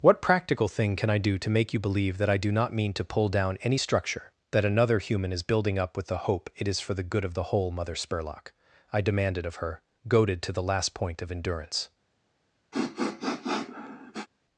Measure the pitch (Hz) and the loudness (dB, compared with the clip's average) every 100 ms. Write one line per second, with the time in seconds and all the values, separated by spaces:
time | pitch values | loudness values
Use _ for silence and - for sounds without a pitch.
0 | 160 202 - 185 - 139 107 - 104 95 | 6 6 4 2 2 0 0 2 0 2
1 | 110 104 101 95 110 110 113 113 104 98 | 2 2 2 0 2 2 2 -2 0 0
2 | 98 92 104 98 104 104 120 110 107 95 | 0 0 2 2 2 2 0 0 -2 -2
3 | 98 - 107 98 95 95 120 131 - 104 | -2 0 2 2 0 0 0 0 2 0
4 | - - - _ _ 110 104 104 117 110 | 0 -8 -10 _ _ 2 4 4 4 2
5 | - 107 95 90 - 110 104 95 90 - | 2 -2 0 -4 0 0 2 0 -2 -4
6 | - 90 - 90 - - 101 95 - 98 | -4 -4 0 -2 -4 -6 -4 -4 -4 -4
7 | 90 110 92 87 90 107 92 87 85 78 | -2 -2 -2 -4 -2 0 0 -4 -6 -6
8 | - 87 78 73 - _ _ _ _ 107 | -6 -6 -6 -10 -18 _ _ _ _ 0
9 | 101 101 98 90 85 - 82 82 _ _ | 2 2 2 0 -6 -6 -8 -8 _ _
10 | 113 113 107 90 - 92 92 98 - - | 4 4 6 0 -4 -2 0 0 -2 -2
11 | 92 85 87 90 87 82 73 - - _ | -4 -4 -8 -6 -4 -6 -6 -8 -8 _
12 | _ _ _ _ _ _ _ - - - | _ _ _ _ _ _ _ -4 -4 -4
13 | - - - - - - - - - - | -6 -4 -6 -4 -4 -6 -6 -14 -16 -18
14 | - - - _ _ | -14 -14 -14 _ _